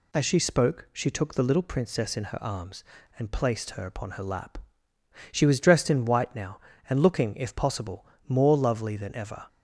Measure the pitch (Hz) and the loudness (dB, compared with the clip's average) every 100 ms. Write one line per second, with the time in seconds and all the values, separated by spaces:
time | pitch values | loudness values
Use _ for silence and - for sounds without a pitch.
0 | _ 156 135 175 - - 123 170 - - | _ -2 2 2 2 2 2 0 -14 -4
1 | 143 - 151 - 127 151 175 139 117 - | -4 -2 -4 0 2 2 0 -6 -4 -4
2 | 107 - 101 - 113 98 90 - _ - | -4 -4 -6 -8 -6 -8 -10 -14 _ -20
3 | _ - 107 - 131 113 - - 92 - | _ -10 -6 -2 0 -2 -8 -10 -10 -10
4 | 101 101 98 92 - - - _ _ _ | -10 -10 -8 -8 -8 -16 -18 _ _ _
5 | _ - - - 147 135 - 165 - 143 | _ -20 -10 2 4 6 6 6 4 0
6 | 113 120 127 113 95 101 - - - 135 | 2 0 0 -8 -12 -14 -20 -20 -4 2
7 | 175 - 113 101 123 - 139 - 104 90 | 4 4 -2 -2 -8 -2 -2 -2 -10 -12
8 | _ _ - 127 143 147 123 113 110 107 | _ _ -2 4 6 6 4 0 -4 -6
9 | 101 117 104 110 - _ | -8 -8 -10 -12 -16 _